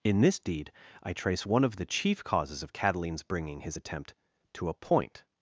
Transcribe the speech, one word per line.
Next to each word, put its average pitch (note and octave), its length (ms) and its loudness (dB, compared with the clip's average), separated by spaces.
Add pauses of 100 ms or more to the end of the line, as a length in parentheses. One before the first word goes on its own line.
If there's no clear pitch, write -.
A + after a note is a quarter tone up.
In G#2 180 4
this F#3 180 6
deed D#2 320 -4 (320)
I F#2 100 -4
trace F#2 320 0
one A#2 200 4
of A2+ 120 -2
the F#2 80 -4
chief - 400 -2
causes D2 380 -2
of D#2 100 -12
Catiline's E2+ 500 0
bringing D#2 380 -4
his E2 160 -8
attempt D#2 400 -8 (400)
to F2 140 -4
a D#2+ 60 -2
point. - 500 0 (180)